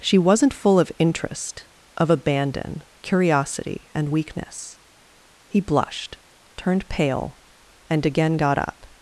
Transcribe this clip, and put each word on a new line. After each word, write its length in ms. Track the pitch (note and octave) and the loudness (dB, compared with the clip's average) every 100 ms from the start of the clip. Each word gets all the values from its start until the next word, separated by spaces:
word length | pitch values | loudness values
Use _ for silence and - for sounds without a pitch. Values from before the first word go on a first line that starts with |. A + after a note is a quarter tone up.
She 140 | - F#3+ | 4 4
wasn't 360 | F3 A3 C#4 | 6 4 4
full 260 | - G#3 F#3+ | 2 4 4
of 120 | D#3+ - | 4 2
interest, 680 | E3 - - - - - - _ _ | 0 0 -8 -8 -12 -14 -20 _ _
of 140 | - E3 | -2 2
abandon, 760 | D#3+ D3+ C#3 C#3 - - D#3 - _ | 2 2 0 -2 -4 -8 -12 -14 _
curiosity, 880 | - F#3 F3+ D3 C#3+ - - - - | -2 0 2 2 0 -8 -8 -10 -8
and 140 | D#3 D3 | -6 -2
weakness. 720 | D#3 D3+ F3 - - - - _ _ _ _ _ _ | -2 -2 -10 -12 -16 -18 -20 _ _ _ _ _ _
He 160 | _ G#3 | _ -4
blushed, 560 | F#3+ D3 - - - - _ _ _ - | 0 0 0 -8 -14 -18 _ _ _ -8
turned 320 | F3+ F#3 - | -2 -2 -2
pale, 520 | - D3 B2+ - - _ _ _ _ _ | -2 -2 -2 -6 -12 _ _ _ _ _
and 160 | D#3+ D3 | 0 0
again 320 | C#3 D#3+ D#3+ | 0 0 2
got 200 | D3 C#3 | 0 0
up. 280 | - - - - | -4 -10 -20 -20